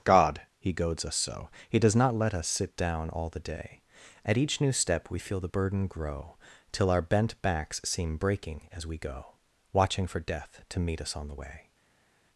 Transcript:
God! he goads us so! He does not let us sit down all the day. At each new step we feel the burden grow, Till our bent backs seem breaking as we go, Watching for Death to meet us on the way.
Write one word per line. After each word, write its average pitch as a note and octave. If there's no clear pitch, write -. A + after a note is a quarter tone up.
God! D#2+
he F#2
goads E2
us D#2
so! -
He A2+
does G#2+
not A#2+
let A2
us E2+
sit -
down E2
all E2
the E2+
day. -
At G#2+
each C#3+
new C#3
step -
we F2
feel G2
the F2+
burden G2
grow, D2
Till F#2+
our F2+
bent G#2+
backs E2
seem E2
breaking E2
as D#2+
we D#2+
go, -
Watching F#2+
for F2+
Death -
to F2
meet E2
us -
on D2
the D2
way. C#2